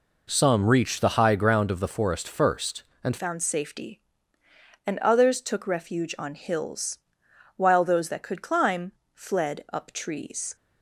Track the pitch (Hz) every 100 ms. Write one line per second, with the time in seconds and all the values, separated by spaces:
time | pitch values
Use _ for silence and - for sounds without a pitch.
0 | _ _ - - 147 113 101 131 110 -
1 | 101 - 113 104 104 110 101 92 95 -
2 | 104 80 - - 139 - - - _ _
3 | 127 123 180 170 - 156 147 - - 214
4 | _ _ _ _ _ _ _ _ - 196
5 | - 233 254 254 - 202 - 170 - 170
6 | 165 - 143 147 - 160 - - - -
7 | _ _ _ _ _ - 185 180 175 175
8 | 160 139 - 180 - 339 254 180 180 _
9 | _ _ - 190 151 151 - 160 - -
10 | - 151 - - - - _ _